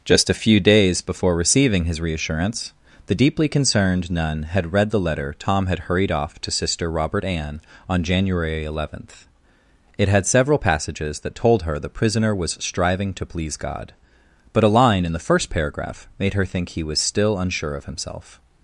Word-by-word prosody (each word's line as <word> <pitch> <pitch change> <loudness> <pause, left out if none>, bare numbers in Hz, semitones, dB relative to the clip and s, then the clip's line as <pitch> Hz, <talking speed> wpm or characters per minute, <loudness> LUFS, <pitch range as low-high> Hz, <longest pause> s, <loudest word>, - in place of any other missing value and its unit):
Just - - +5
a - - -4
few 110 -2 +6
days 100 -2 +5
before 90 -2 -1
receiving 95 +2 +4
his 80 -1 -4
reassurance, 85 +7 -3 0.3
the - - 0
deeply 150 +4 +3
concerned 100 - +2
nun 80 -3 -3
had 85 +2 -3
read 100 +1 +3
the 110 0 0
letter 75 -5 -4
Tom 95 -1 -1
had 90 -2 -1
hurried 95 +2 -1
off 75 0 -4
to - - -6
Sister 85 - -1
Robert 80 +5 -2
Ann 80 -5 -5 0.3
on 90 -1 0
January 85 -3 -1
eleventh.... 75 -1 -9 0.7
It 100 -1 +3
had 100 -2 +3
several 130 +7 +4
passages 75 - -2
that - - -9
told 115 -3 +3
her 80 -2 -4
the - - -8
prisoner 110 -1 0
was 85 -5 -3
striving 95 +2 -1
to - - -9
please 80 -3 -7
God; - - -9 0.6
but 110 - +3
a 105 -1 +6
line 115 -7 +5
in 85 - -4
the 80 - -4
first 175 - +1
paragraph 75 -5 -6
made 100 0 -1
her 95 -2 0
think 90 -1 -5
he 80 - -6
was 75 -1 -4
still 105 0 +2
unsure 90 -5 -3
of 70 - -11
himself. - - -11
90 Hz, 185 wpm, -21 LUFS, 80-105 Hz, 0.7 s, few